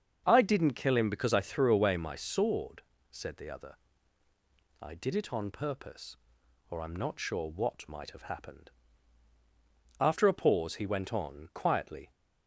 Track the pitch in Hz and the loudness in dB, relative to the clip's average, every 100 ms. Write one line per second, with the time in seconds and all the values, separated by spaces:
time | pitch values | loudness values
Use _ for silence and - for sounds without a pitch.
0 | _ _ - 254 202 208 160 - 139 123 | _ _ 6 6 6 4 4 2 2 4
1 | 110 101 120 107 - - 131 107 101 87 | 2 0 2 2 0 2 4 6 4 2
2 | 80 71 - - 220 127 69 - _ _ | -4 -6 -6 -2 0 0 -4 -12 _ _
3 | _ - - 76 76 67 69 - _ _ | _ -12 -10 -10 -10 -10 -14 -18 _ _
4 | _ _ _ _ _ _ _ _ 76 82 | _ _ _ _ _ _ _ _ -14 -8
5 | 127 190 - 120 101 - 147 135 - - | -4 -4 -4 -4 -4 -6 -6 -6 -12 -16
6 | - - _ _ _ _ _ 82 80 85 | -18 -18 _ _ _ _ _ -8 -6 -4
7 | 131 - - 98 80 82 117 - - 76 | -6 -6 -4 -4 -4 -2 -4 -4 -14 -12
8 | 73 - - - - 69 - _ _ _ | -12 -16 -10 -10 -10 -18 -20 _ _ _
9 | _ _ _ _ _ _ _ _ _ _ | _ _ _ _ _ _ _ _ _ _
10 | 143 160 202 - 151 95 82 - 98 98 | 0 4 2 6 4 4 0 -4 -2 -2
11 | 95 110 73 71 78 - 175 117 - 73 | -2 -4 -4 -10 -16 -4 0 0 -2 -14
12 | 73 _ _ _ | -14 _ _ _